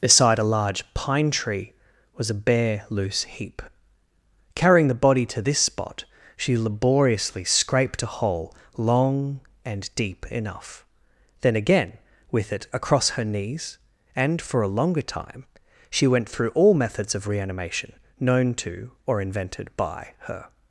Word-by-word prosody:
Beside 115 -1 +8
a - - +2
large 105 -3 -1
pine 145 +2 +1
tree 105 -8 -3 0.4
was 115 -1 -2
a 100 -3 -6
bare, 110 -2 +1
loose 100 -2 -2
heap; - - -12 0.9
carrying 175 -3 +7
the 130 - +1
body 130 0 +4
to - - -6
this 140 +1 +1
spot, - - 0 0.3
she 125 - 0
laboriously 115 -2 +1
scraped 130 +7 +2
a 120 - -4
hole 95 -11 -4 0.2
long 135 +4 +1 0.2
and 100 -2 -8
deep 100 -7 -5
enough. 105 -5 -8 0.6
Then 125 -3 +3
again, 105 -1 +3 0.4
with - - -2
it - - -5
across - - +2
her 120 - -4
knees, 105 +9 -6 0.4
and 150 +6 0
for 120 -4 -1
a 100 +1 -3
longer 160 0 +1
time, - - -10 0.5
she 140 - +3
went 125 -4 +2
through 115 -1 -2
all 195 - +7
methods 105 - -1
of 105 0 -7
reanimation 95 -4 -5 0.3
known 125 -1 +2
to 95 +1 -8
or 100 - 0
invented 95 -1 -7
by - - -5
her. - - -11
115 Hz, 145 wpm, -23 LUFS, 100-130 Hz, 0.9 s, Beside